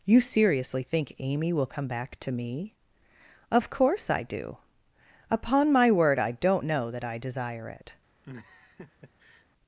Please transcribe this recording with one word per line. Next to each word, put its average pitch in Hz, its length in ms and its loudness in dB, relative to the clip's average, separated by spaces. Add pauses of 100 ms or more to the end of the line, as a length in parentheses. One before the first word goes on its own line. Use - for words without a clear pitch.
'You 220 160 6
seriously 151 640 2
think 156 360 -2
Amy 147 340 -2
will 147 140 2
come 139 200 -6
back 123 340 -8
to 139 100 -4
me?' 127 420 -6 (760)
'Of 233 180 2
course 285 400 0
I 143 140 0
do.' 85 340 -10 (720)
'Upon 277 420 2
my 247 200 6
word, 160 260 4
I 117 140 -2
don't 170 340 0
know 127 300 -2
that 123 120 -8
I 117 140 -8
desire 120 500 -8
it. - 280 -16 (1700)